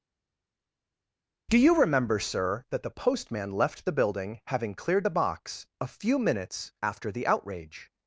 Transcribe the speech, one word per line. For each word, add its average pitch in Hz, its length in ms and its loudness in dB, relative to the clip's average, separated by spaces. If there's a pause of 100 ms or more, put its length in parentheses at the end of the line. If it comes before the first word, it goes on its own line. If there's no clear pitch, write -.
(1500)
Do 233 80 6
you 302 160 8
remember, 135 460 4
sir, 98 500 -2
that 135 140 -4
the 120 80 -8
postman 113 580 -2
left 104 340 0
the 180 80 0
building, 104 540 0
having 110 300 -4
cleared 185 280 -2
the 180 160 -2
box, - 480 -4 (140)
a 131 80 -4
few 254 300 0
minutes 127 540 -2 (100)
after 104 280 -4
the 110 160 -6
'outrage'? 95 640 -4 (160)